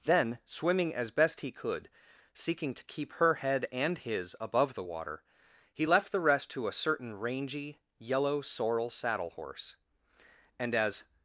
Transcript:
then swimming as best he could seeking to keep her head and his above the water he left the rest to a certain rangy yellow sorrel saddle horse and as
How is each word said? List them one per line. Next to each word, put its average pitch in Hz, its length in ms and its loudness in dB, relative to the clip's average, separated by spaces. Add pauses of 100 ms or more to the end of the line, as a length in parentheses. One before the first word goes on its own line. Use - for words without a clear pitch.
then 135 420 4
swimming 175 480 0
as 117 180 -4
best 156 300 2
he 131 100 -6
could - 380 -4 (440)
seeking 147 400 -2
to - 120 -12
keep - 280 -10
her 165 220 6
head 135 360 0
and 147 260 -2
his 98 420 -4
above 123 340 2
the 98 100 -6
water 80 400 -8 (520)
he 156 120 0
left 180 280 4
the 196 80 2
rest 147 320 4
to 117 160 -2
a 95 40 0
certain 127 420 -2
rangy 135 680 -6 (180)
yellow 139 420 0
sorrel 117 500 -2
saddle 101 400 -2
horse - 460 -12 (800)
and 120 160 -2
as 110 320 0 (180)